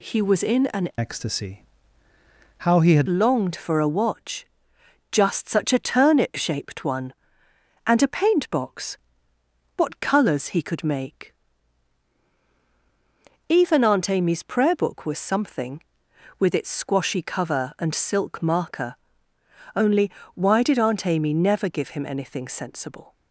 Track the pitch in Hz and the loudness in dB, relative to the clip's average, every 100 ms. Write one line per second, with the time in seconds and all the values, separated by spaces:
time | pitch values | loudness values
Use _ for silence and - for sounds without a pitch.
0 | - 220 196 185 196 254 269 196 175 - | -2 -2 2 0 2 0 0 -2 -4 -4
1 | 113 - 113 - 98 101 _ _ _ _ | -6 -6 -6 -6 -8 -12 _ _ _ _
2 | _ _ _ _ _ _ 175 175 165 151 | _ _ _ _ _ _ 2 6 6 6
3 | 139 180 226 254 185 165 - 156 151 165 | 4 2 2 2 -2 -4 -2 0 0 0
4 | 226 - - - - _ _ _ _ _ | -2 -4 -12 -14 -16 _ _ _ _ _
5 | _ - 196 - - 214 - 254 - 247 | _ 2 2 0 -2 -2 0 -2 0 2
6 | 285 302 185 - - 143 - - 151 131 | 4 4 2 -4 -4 -4 -6 -6 -4 -4
7 | 131 - _ _ _ _ _ _ - 226 | -6 -12 _ _ _ _ _ _ 0 2
8 | 277 - 427 370 - 147 127 - - - | 2 2 2 2 0 -4 -4 -10 -14 -14
9 | _ _ _ _ _ _ _ - 330 - | _ _ _ _ _ _ _ -4 -4 -2
10 | - 294 233 143 - 175 - 160 156 139 | 0 2 2 0 -2 -6 -4 -6 -4 -4
11 | 131 _ - _ _ _ _ _ _ _ | -6 _ -20 _ _ _ _ _ _ _
12 | _ _ _ _ _ _ _ _ _ _ | _ _ _ _ _ _ _ _ _ _
13 | _ _ - _ _ 349 359 294 233 202 | _ _ -20 _ _ 4 4 4 4 2
14 | 180 190 170 170 - - 285 349 151 - | 2 0 0 -2 -2 0 2 2 -2 -4
15 | 156 143 - 196 208 - 123 147 _ _ | -8 -8 -4 -4 -4 -8 -8 -10 _ _
16 | _ _ - _ - 175 - - - 196 | _ _ -20 _ 0 0 -4 -12 -2 -2
17 | - 185 - - 165 139 127 - 160 151 | 0 -4 -4 -6 -2 -2 -2 -4 -4 -4
18 | - 202 - - 165 170 170 - 120 - | -2 -2 -4 -4 -2 0 -2 -8 -10 -10
19 | _ _ _ _ _ _ - - 214 202 | _ _ _ _ _ _ -10 0 2 2
20 | 202 - - - 190 220 247 254 220 214 | 0 -4 -20 -2 2 2 2 2 2 0
21 | 190 160 151 156 190 208 190 160 135 - | -2 0 0 2 2 0 -2 -4 -6 -6
22 | 139 139 131 135 127 - 123 - - - | -6 -6 -8 -10 -10 -12 -12 -12 -14 -14
23 | - _ _ | -20 _ _